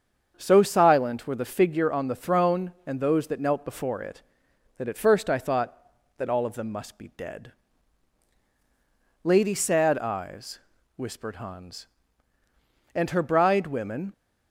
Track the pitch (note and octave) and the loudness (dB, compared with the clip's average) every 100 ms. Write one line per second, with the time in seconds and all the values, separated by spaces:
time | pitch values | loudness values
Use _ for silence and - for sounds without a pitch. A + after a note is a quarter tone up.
0 | _ _ _ _ - F#3+ G3 G3 E3+ D3 | _ _ _ _ 6 6 6 6 6 6
1 | B2 A#2+ - B2 B2 - F#3 D#3 D#3 C#3+ | 2 -6 -8 -6 -6 2 2 2 -2 -2
2 | C3 A#2+ - F3+ F3 F3 F#3 - - C3 | -4 -6 0 2 2 0 -4 -12 -10 -2
3 | C#3 D#3+ D3+ D3 C#3+ C#3+ - - C3+ A2 | 0 0 0 -4 0 -2 -4 -8 -6 -6
4 | - - _ _ _ _ _ _ A#2+ G#2+ | -8 -14 _ _ _ _ _ _ -8 0
5 | G#3+ G#3 - C3 - C3 A#2 - _ _ | 4 4 2 -2 0 0 -2 -8 _ _
6 | _ _ B2 A#2+ A#2+ A#2+ A2+ G#2 - - | _ _ -2 0 -2 -6 -8 -8 -12 -18
7 | G2+ - F2 - - _ _ _ _ _ | -20 -12 -12 -12 -18 _ _ _ _ _
8 | _ _ _ _ _ _ _ _ _ _ | _ _ _ _ _ _ _ _ _ _
9 | _ _ E3 F#3 G#3 G3+ - E3 D#3+ C#3+ | _ _ 2 4 4 -2 0 2 4 2
10 | A#2 G2 F#2 G2+ - - _ _ _ - | -2 -4 -6 -14 -18 -20 _ _ _ -12
11 | A#2+ - A2 G2+ G2+ F#2 F2+ - - _ | -12 -10 -12 -10 -14 -14 -16 -18 -20 _
12 | _ _ _ _ _ _ _ _ _ D#3 | _ _ _ _ _ _ _ _ _ -4
13 | E3+ F3 D3+ D#3+ F3+ G3 D#3+ C3+ G#2 A#2 | -2 -2 0 2 4 2 -2 -6 -6 -6
14 | G3 - _ _ _ | -8 -14 _ _ _